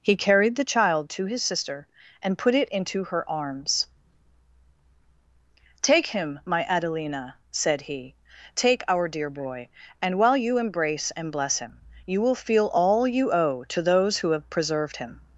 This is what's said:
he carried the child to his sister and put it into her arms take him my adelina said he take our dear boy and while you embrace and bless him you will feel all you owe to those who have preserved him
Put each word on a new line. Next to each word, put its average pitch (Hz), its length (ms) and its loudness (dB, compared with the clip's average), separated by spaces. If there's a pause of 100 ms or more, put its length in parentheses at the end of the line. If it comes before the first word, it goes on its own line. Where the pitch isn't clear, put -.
he 202 120 4
carried 202 400 4
the 277 160 -2
child 165 400 2
to 196 160 -4
his 240 160 -4
sister 143 440 -6 (360)
and 190 140 0
put 247 180 2
it 269 140 2
into 190 340 -4
her 175 260 -4
arms 143 560 -4 (2000)
take 311 240 4
him 151 360 -6
my 170 220 -2
adelina 160 680 -4 (160)
said 147 300 0
he 135 340 -12 (400)
take 247 320 2
our 180 200 0
dear 151 220 -6
boy 131 400 -10 (320)
and 185 160 -2
while 240 200 6
you 247 200 0
embrace 165 540 -2
and 160 200 -8
bless 139 280 -2
him 117 220 -12 (240)
you 190 160 0
will 247 160 2
feel 214 300 2
all 208 420 4
you 254 240 0
owe 143 320 0
to - 180 -4
those 185 360 2
who 175 120 0
have 156 180 -2
preserved 151 460 -2
him 123 260 -10 (160)